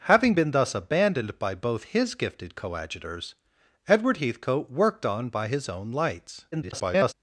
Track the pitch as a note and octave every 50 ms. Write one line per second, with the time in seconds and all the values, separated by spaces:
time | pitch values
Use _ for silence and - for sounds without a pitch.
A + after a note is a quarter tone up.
0 | - - G3 A3+ C4+ B3 G3+ E3+ D#3+ D3+ C#3 C#3 B2+ - - G#2 F#2 - D3 F3
1 | G3+ G#3 F3+ B2+ A2 G#2 - _ G#2+ G2 G2 F#2 - A#2+ A#2 A2 - - - A3
2 | B3+ A3+ - - B2 G2 - - F2+ F2 - - - F#2+ E2+ E2 D#2+ D#2+ - E2+
3 | - E2 E2+ F2 E2 - - _ _ _ _ _ _ _ _ _ _ - G3+ A3
4 | A3 C4 B3 D3+ D3 A#2+ A2 - - C3+ B2+ D3 - - B2 D3 G#3 A3 - -
5 | - A2 G2+ A2 B2 B2 G#2+ G#2+ G#2+ G#2+ C3 C#3+ C3+ - F2+ F#2 G2+ A2+ A#2 C#3+
6 | E3 D3+ F2+ E2+ _ - - - - _ - D#3+ D3 - - - - F#2 F2+ F#3+
7 | C3+ A#2+ - _